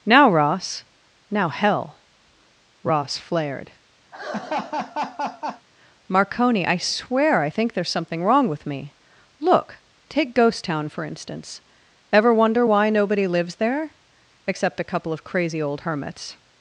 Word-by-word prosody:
"Now, 260 +3 +9
Ross," 155 +3 +1 0.5
"Now, 205 -5 0
hell!" 200 +4 -1 0.8
Ross 145 -4 -1
flared. 150 -6 -5 2.4
"Marconi, 200 +2 +2
I 175 +1 +2
swear 265 - +1
I 145 - -1
think 220 +9 -2
there's 180 -3 -2
something 170 -1 -4
wrong 250 +7 +5
with 150 -8 -6
me! 145 0 -9 0.5
Look, 355 +4 +2 0.3
take 285 -4 -1
Ghost 230 -2 +4
Town 155 -4 -3
for - - -8
instance. - - -12 0.5
Ever 215 +4 +7
wonder 225 +1 +4
why 215 -2 +4
nobody 205 -1 +2
lives 175 -1 -1
there, 280 +8 -2 0.5
except 190 -1 -2
a 175 - -5
couple 170 -3 -3
of 155 - -11
crazy 165 -4 -2
old 145 0 -4
hermits?" 155 -5 -7
190 Hz, 125 wpm, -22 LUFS, 165-225 Hz, 2.4 s, Now